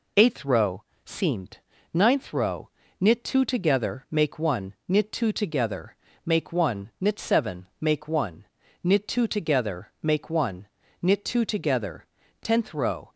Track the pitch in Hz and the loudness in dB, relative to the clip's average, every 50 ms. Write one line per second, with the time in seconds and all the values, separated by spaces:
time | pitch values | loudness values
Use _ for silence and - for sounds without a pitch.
0 | _ _ _ 196 220 247 - - - 139 127 113 107 98 90 107 _ _ _ _ | _ _ _ 4 4 4 4 -2 0 2 4 4 4 2 0 -6 _ _ _ _
1 | _ - - - 202 165 123 98 92 - - - _ _ _ _ _ _ - 165 | _ -16 -6 -2 0 0 0 -2 -6 -10 -16 -20 _ _ _ _ _ _ 0 2
2 | 196 233 269 269 - - - 139 113 98 90 78 113 _ _ _ _ _ _ _ | 4 4 2 0 -4 -4 -2 0 0 0 -2 -4 -8 _ _ _ _ _ _ _
3 | 185 208 233 - _ - - 269 262 - - 220 170 160 139 127 113 98 101 131 | 2 2 2 2 _ -2 0 0 2 2 -2 0 2 2 2 2 0 -2 -4 -6
4 | _ _ 156 151 156 151 - - 160 160 131 104 95 98 - _ _ - 180 208 | _ _ 0 0 0 0 0 -2 0 0 0 0 -4 -8 -12 _ _ 0 2 2
5 | 208 _ - - 233 220 - - 214 165 147 139 120 104 104 85 80 - _ _ | 2 _ -4 -2 -2 -2 0 -2 -4 -2 0 0 0 0 -2 -8 -10 -14 _ _
6 | _ _ _ _ _ 160 165 165 160 - 165 175 170 135 107 101 98 110 _ _ | _ _ _ _ _ 0 0 0 0 -2 -2 0 0 0 0 -4 -8 -10 _ _
7 | 180 202 208 - - - 208 160 120 110 92 90 95 _ _ _ 156 156 151 147 | -2 -2 -2 -4 -2 2 2 2 2 0 -8 -8 -12 _ _ _ 0 0 0 0
8 | - - 160 151 123 92 82 95 104 _ _ _ _ _ _ _ - 175 190 208 | -2 -4 -2 -2 -2 -2 -6 -14 -20 _ _ _ _ _ _ _ 0 2 2 2
9 | - - - 247 240 214 - 214 160 156 143 131 113 107 90 90 - _ _ _ | 0 -2 -2 -2 0 0 -2 -4 0 0 0 0 0 -2 -6 -6 -10 _ _ _
10 | - 156 151 147 - - 160 160 139 107 90 90 101 _ _ _ _ _ _ _ | 0 0 0 0 -2 -2 -2 0 0 0 -4 -8 -14 _ _ _ _ _ _ _
11 | - 180 202 202 _ - - 240 226 - - 190 147 151 131 120 107 90 78 78 | 0 0 0 0 _ -4 -2 -2 0 0 -4 -4 -2 0 -2 0 -2 -6 -8 -12
12 | - _ _ _ _ _ _ _ - - 226 233 220 - - 151 127 107 92 76 | -18 _ _ _ _ _ _ _ -2 0 0 0 0 -2 -4 -2 0 0 -2 -2
13 | - _ _ | -8 _ _